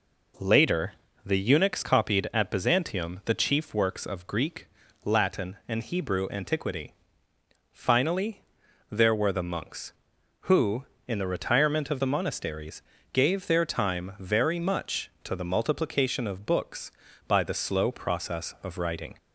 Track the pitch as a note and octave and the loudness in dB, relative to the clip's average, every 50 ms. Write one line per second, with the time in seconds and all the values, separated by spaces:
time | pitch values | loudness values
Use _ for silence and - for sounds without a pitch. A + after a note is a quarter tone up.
0 | _ _ _ _ _ _ _ - F#2+ F#2+ G#2 C#3 D#3+ B2+ F2+ E2 E2 - - _ | _ _ _ _ _ _ _ -6 2 6 6 6 6 6 2 0 0 -4 -8 _
1 | _ _ _ _ _ F#2+ G2 F#2+ F#2+ A2 C3+ D#3+ F#3 G3 - - - - C#3 A#2 | _ _ _ _ _ 0 0 0 4 4 4 4 4 2 0 -4 0 2 2 2
2 | G#2+ - G#2 G2 F2+ - - A2+ G#2 - - F#2+ F#2 A#2+ D#3+ F#3+ F3 - - F#2 | 4 2 0 0 0 0 0 0 0 0 -2 0 0 2 0 0 0 -2 -4 -4
3 | E2 E2+ F2+ F2+ - - A2 - - - C#3+ D3 D3 - - G#2+ G2 F#2 - - | -4 -4 -6 -6 -2 -2 0 0 0 0 0 0 -2 -2 0 0 0 0 0 -4
4 | - - G2 F2 - - - A2 C3+ E3+ - - - _ _ _ - - _ _ | -8 -6 -8 -8 -6 -4 -2 0 0 -2 -4 -10 -18 _ _ _ -20 -20 _ _
5 | _ G#2 G#2+ A2 G2+ F2+ - - F#2 F2+ G2+ - _ - A2+ A2+ A2 - E3+ F3+ | _ 0 2 2 2 0 -2 -4 -6 -6 -8 -12 _ -6 -4 -4 -4 -2 -4 -4
6 | D#3 B2+ G2 F#2 F#2+ G2 G2+ G2+ F#2+ - D#3+ D#3 - A2 F2+ E2+ D2 - _ _ | -2 0 0 0 0 -2 -4 -6 -2 -2 -4 -2 -2 -4 -4 -4 -8 -10 _ _
7 | _ _ _ _ _ _ _ _ _ _ _ _ _ _ _ - - - A#2+ A#2+ | _ _ _ _ _ _ _ _ _ _ _ _ _ _ _ -4 2 2 4 4
8 | C3 D#3 F3 F#3 G3 A3+ G#3 - _ _ _ _ _ _ _ _ _ _ - G#2 | 4 0 -2 -2 -4 -4 -6 -10 _ _ _ _ _ _ _ _ _ _ 2 4
9 | A2+ A2+ A2 G#2+ G#2 G2+ F#2 F#2 F2 F2 F2 E2 - - - - - - _ _ | 4 6 6 4 2 2 2 2 -2 -2 -4 -4 -6 -8 -12 -12 -12 -14 _ _
10 | _ _ _ _ _ _ _ _ - - F#3+ E3+ A#2+ G2+ G#2 B2+ C3+ _ _ _ | _ _ _ _ _ _ _ _ 0 2 4 4 4 2 0 -4 -6 _ _ _
11 | _ - A#2+ G2+ G2 F#2 F#2 F2 - - A#2+ C3 D3+ D3+ D3 D#3 C#3+ - D3+ C3 | _ -4 -2 -2 0 -2 -2 -4 0 2 4 4 4 2 2 -2 -2 -2 -2 -2
12 | C3+ C3 C#3 D#3+ G3 D#3 - - - E2 D2+ D#2 D#2 D#2 - - _ _ _ _ | 0 0 0 -2 -2 -4 -6 -4 -6 -6 -6 -6 -8 -10 -10 -12 _ _ _ _
13 | _ _ - C3 C3 D#3+ F#3+ G3 - - E3 E3 E3+ - - - G#2+ F#2+ F2+ F2 | _ _ 2 2 4 4 2 -2 0 2 2 2 2 0 0 0 0 0 0 -2
14 | F2 F#2+ F#2 - F#2+ F2+ G#2+ A2 B2+ D#3 E3+ E3+ E3+ F#3 F#3+ C3+ - - - - | -4 -8 -10 -10 -2 0 2 2 2 2 0 -2 -2 -2 -2 -2 -4 -4 -8 -8
15 | - - _ _ _ - G2 F2 F2 F2 F#2 G#2 A#2 - C#3+ - D#3+ - - C#3+ | -8 -10 _ _ _ -6 -4 -4 -2 0 0 0 2 0 -2 -2 -4 -2 0 0
16 | C3+ B2 - - A#2+ G#2+ F#2+ F#2+ G#2 - E3+ D3+ - _ - - - - _ _ | 0 0 -2 -4 -4 -4 -6 -6 -2 0 0 0 0 _ -12 -14 -14 -14 _ _
17 | - - - - _ _ G#2 G2 F2+ F2 F2+ - - - G2 F#2+ G2+ A#2 B2 - | -20 -20 -20 -20 _ _ 4 4 4 2 -2 -4 -2 0 2 2 2 2 -2 -4
18 | - - F2+ E2+ - - F2 E2 - - - _ - F#2 E2+ F#2 F2 E2+ E2+ D#2+ | -2 -2 -2 -2 -2 -4 -6 -6 -6 -8 -12 _ -10 -8 -4 -4 -4 -2 -4 -4
19 | D#2+ C2+ - - _ _ | -8 -10 -12 -16 _ _